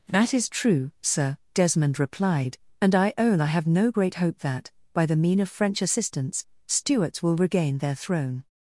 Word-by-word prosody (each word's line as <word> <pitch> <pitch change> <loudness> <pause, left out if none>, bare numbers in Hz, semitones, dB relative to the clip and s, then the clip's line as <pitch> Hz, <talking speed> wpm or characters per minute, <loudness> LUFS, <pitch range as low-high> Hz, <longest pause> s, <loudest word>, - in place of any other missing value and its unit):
"That 225 +6 +2
is 245 -3 +2
true, 150 - +1
sir," 140 -2 0 0.2
Desmond 155 -6 +2
replied; 145 -3 -1 0.2
"and 200 0 +4
I 195 +2 +4
own 225 -6 +3
I 150 - +2
have 160 +2 0
no 190 +9 +3
great 195 -6 0
hope 175 -1 -2
that, 135 -3 -6 0.2
by 170 -2 +2
the 160 0 0
mean 175 +5 +3
of 195 -2 0
French 205 +1 -1
assistance, 180 - -1 0.2
Stuarts 225 - 0
will 170 -1 +1
regain 170 -5 +1
their 140 0 -3
throne. 135 -5 -4
170 Hz, 180 wpm, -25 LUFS, 145-195 Hz, 0.2 s, and